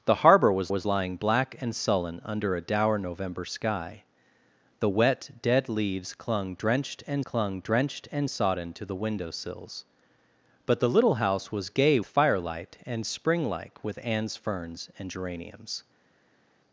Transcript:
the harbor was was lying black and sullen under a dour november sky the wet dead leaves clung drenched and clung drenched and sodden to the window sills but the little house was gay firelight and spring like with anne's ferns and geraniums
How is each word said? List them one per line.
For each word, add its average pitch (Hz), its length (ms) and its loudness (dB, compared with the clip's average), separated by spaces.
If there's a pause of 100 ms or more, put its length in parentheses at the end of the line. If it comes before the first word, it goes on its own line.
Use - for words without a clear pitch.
the 110 100 6
harbor 160 360 8
was 95 220 0
was 98 220 -2
lying 95 300 0
black 113 440 0
and 117 140 -4
sullen 87 500 0
under 104 320 -2
a 85 60 -4
dour 107 360 2
november 90 480 -6
sky 101 580 -6 (760)
the 110 100 2
wet 113 400 2 (120)
dead 127 260 2
leaves 101 460 -2
clung 98 420 -4
drenched 123 500 -2
and 143 200 -2
clung 104 420 -2
drenched 127 500 0
and 143 200 -2
sodden 90 440 0
to 101 120 -10
the 98 100 -4
window 98 340 -4
sills - 540 -10 (840)
but 120 140 4
the 120 100 4
little 190 260 4
house 98 360 0
was 98 180 -4
gay 139 340 4
firelight 90 800 0
and 117 220 -6
spring 160 420 0
like 85 360 -6
with 104 180 -4
anne's 110 340 -2
ferns 85 600 -6
and 95 120 -8
geraniums 90 760 -10 (880)